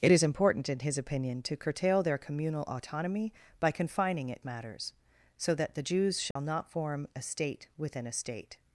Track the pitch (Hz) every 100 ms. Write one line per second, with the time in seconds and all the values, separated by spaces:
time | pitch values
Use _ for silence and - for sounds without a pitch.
0 | 139 175 160 139 196 - 135 131 139 139
1 | 131 139 131 123 - 151 - 139 185 190
2 | 170 139 - 147 160 156 - 127 - 151
3 | 175 202 220 - - - 165 - 170 -
4 | 190 170 127 - 131 120 117 - - _
5 | _ _ _ _ - 156 156 - 139 180
6 | 196 180 - 139 147 156 - 170 156 143
7 | 143 139 - - 151 - - - 151 135
8 | 120 120 - 110 - - _